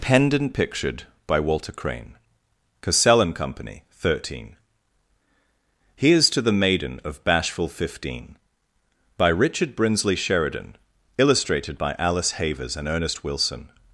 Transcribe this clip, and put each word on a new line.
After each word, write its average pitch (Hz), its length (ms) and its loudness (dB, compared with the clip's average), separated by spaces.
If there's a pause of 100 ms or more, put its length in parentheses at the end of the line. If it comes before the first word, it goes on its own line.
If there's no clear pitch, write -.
Penned 135 320 4
and 143 180 0
Pictured - 520 -2 (240)
by 78 120 2
Walter 76 320 -2
Crane. 60 440 -10 (680)
(Cassell 117 400 4
and 85 140 0
Company) 60 480 -10 (160)
(thirteen) 64 560 -4 (1400)
Here's 156 380 4
to 135 100 0
the 113 100 2
Maiden 95 520 0
of 76 200 -10
Bashful 82 460 0
Fifteen. - 640 -8 (840)
By 87 100 6
Richard 123 460 0
Brinsley 107 400 2
Sheridan. 69 600 -2 (440)
Illustrated 92 600 2
by 73 220 -4
Alice 87 320 0
Havers 71 460 -4
and 73 100 -8
Ernest 80 380 -4
Wilson. 71 420 -4 (260)